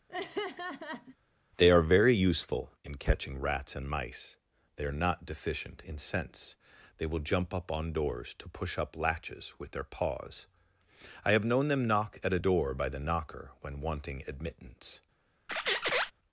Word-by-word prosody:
They 90 Hz, -, +9 dB
are 85 Hz, -1 st, +9 dB
very 90 Hz, +10 st, +7 dB
useful 95 Hz, -3 st, +2 dB
in 70 Hz, 0 st, -11 dB
catching 70 Hz, -1 st, -1 dB
rats -, -, -2 dB
and 65 Hz, +1 st, -7 dB
mice; 70 Hz, 0 st, -5 dB, 0.4 s
they 75 Hz, -, -7 dB
are 70 Hz, -, -3 dB
not 85 Hz, +3 st, -1 dB
deficient -, -, -6 dB
in 75 Hz, -, -10 dB
sense; 75 Hz, -, -1 dB, 0.4 s
they -, -, -5 dB
will 80 Hz, +1 st, -2 dB
jump 90 Hz, +4 st, 0 dB
up 90 Hz, -3 st, -5 dB
on 80 Hz, 0 st, -3 dB
doors 65 Hz, -6 st, -3 dB
to -, -, -13 dB
push -, -, -5 dB
up -, -, -4 dB
latches -, -, -3 dB
with -, -, -12 dB
their -, -, -5 dB
paws. -, -, -6 dB, 0.8 s
I 100 Hz, -, +5 dB
have 110 Hz, 0 st, +5 dB
known 130 Hz, +5 st, +3 dB
them 135 Hz, -4 st, +2 dB
knock 105 Hz, 0 st, +1 dB
at 95 Hz, -, 0 dB
a 90 Hz, -, +3 dB
door 85 Hz, -7 st, +2 dB
by 65 Hz, -1 st, -1 dB
the 70 Hz, +1 st, -7 dB
knocker 80 Hz, +1 st, -4 dB
when 70 Hz, -1 st, -10 dB
wanting 75 Hz, -3 st, -6 dB
admittance. 80 Hz, +5 st, -8 dB
80 Hz, 155 wpm, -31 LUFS, 70-90 Hz, 0.8 s, They